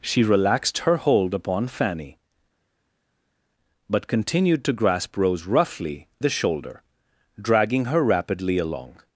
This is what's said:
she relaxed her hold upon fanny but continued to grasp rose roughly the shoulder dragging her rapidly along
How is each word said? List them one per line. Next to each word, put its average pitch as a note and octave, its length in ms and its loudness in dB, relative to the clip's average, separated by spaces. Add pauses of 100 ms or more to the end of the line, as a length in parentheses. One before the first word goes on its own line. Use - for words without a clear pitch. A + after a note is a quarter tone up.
she - 220 0
relaxed G#2 560 2
her E3+ 180 2
hold G2 360 2
upon G2 340 -4
fanny E2 500 -6 (1700)
but G#2 180 -2
continued D#3+ 580 0
to D3+ 80 0
grasp F#2+ 440 0
rose F#2 280 0
roughly F2+ 720 -2
the C#3+ 120 -2
shoulder C#2+ 520 -4 (580)
dragging A2+ 460 2
her D3+ 180 0
rapidly F#2 540 0
along C#2+ 440 -6 (140)